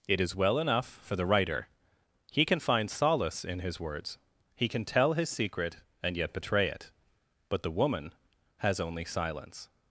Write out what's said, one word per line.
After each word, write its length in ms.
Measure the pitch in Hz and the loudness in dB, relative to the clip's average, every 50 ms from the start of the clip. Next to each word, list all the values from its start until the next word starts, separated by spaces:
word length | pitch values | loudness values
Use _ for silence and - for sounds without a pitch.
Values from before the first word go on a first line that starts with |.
| _ | _
It 120 | - 98 87 | 0 2 2
is 160 | 92 82 - | 2 0 2
well 240 | 95 95 95 113 147 | 2 4 4 4 2
enough 280 | 165 156 117 117 - | 2 2 2 2 0
for 280 | - - - - - 104 | -2 -16 -20 -8 -6 -2
the 100 | 90 90 | -2 2
writer, 420 | 90 104 101 92 82 78 62 - _ _ _ _ _ _ _ _ _ _ _ _ - | 4 4 4 4 2 -2 -6 -6 _ _ _ _ _ _ _ _ _ _ _ _ -4
he 140 | - 143 160 | 0 0 2
can 140 | - 180 156 | 2 2 2
find 300 | - - 123 113 107 101 | 2 2 2 2 2 -2
solace 540 | - - 143 151 165 135 92 80 - - - | 0 2 2 4 4 2 0 -2 -2 -6 -6
in 160 | 85 90 90 | -6 -6 -4
his 200 | 87 90 85 - | -4 -4 -4 -4
words, 380 | 82 78 76 73 - - - _ _ _ _ _ _ _ _ | -6 -6 -6 -6 -8 -10 -14 _ _ _ _ _ _ _ _
he 120 | - 123 | -2 -2
can 180 | 113 - 120 107 | 0 0 -4 -4
tell 280 | - - 127 131 151 160 | 2 4 4 4 4 2
his 160 | 160 165 - | 0 -2 -4
secret 480 | - - 110 98 - - 85 85 - - - _ _ _ | -2 -4 -4 -4 -2 -4 -4 -4 -4 -10 -20 _ _ _
and 140 | - 90 87 | -6 -4 -2
yet 180 | 85 82 78 - | -2 -4 -4 -4
betray 340 | 95 - - 107 101 98 | -8 -4 0 2 2 2
it: 240 | 82 - - - - _ _ _ _ _ _ _ _ _ _ _ _ | 2 -2 -8 -14 -18 _ _ _ _ _ _ _ _ _ _ _ _
but 140 | 98 92 - | -4 -2 -2
the 80 | 85 | -2
woman 420 | 80 92 131 151 101 80 71 - - _ _ _ _ _ _ _ _ | 0 0 0 0 0 -4 -6 -10 -14 _ _ _ _ _ _ _ _
has 220 | _ - 104 95 - | _ 0 0 0 0
only 260 | 87 82 85 82 82 | -2 -4 -4 -6 -6
silence. 640 | - - 95 85 82 78 71 65 - - - - _ _ _ _ _ | -4 -4 -2 -2 -2 -4 -6 -10 -12 -16 -18 -18 _ _ _ _ _